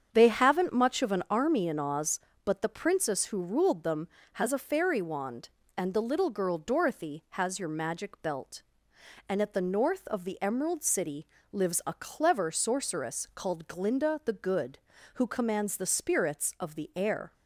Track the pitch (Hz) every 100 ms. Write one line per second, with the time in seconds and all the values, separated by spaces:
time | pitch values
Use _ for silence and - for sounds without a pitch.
0 | _ 226 233 220 254 294 359 247 247 -
1 | 226 190 - 220 302 285 170 151 143 143
2 | 156 - _ _ - 196 214 - 320 381
3 | - 190 - 202 175 240 370 190 160 151
4 | 170 - - - 247 277 - 302 370 269
5 | 170 151 135 120 - _ _ - 185 196
6 | 226 311 370 208 185 170 156 285 339 -
7 | 160 151 _ - 185 185 170 156 160 170
8 | 202 - 160 139 - - _ _ _ _
9 | - - - 202 208 196 180 202 285 381
10 | - 202 180 - 196 240 311 302 - -
11 | 160 143 - _ _ 202 185 170 - -
12 | - - 311 285 165 - - 269 - 160
13 | 123 - - - 190 165 165 170 202 262
14 | 302 311 - 208 185 185 127 - _ -
15 | - - 247 - 233 214 208 - 185 -
16 | - 349 165 151 - - 170 156 151 180
17 | 208 175 - _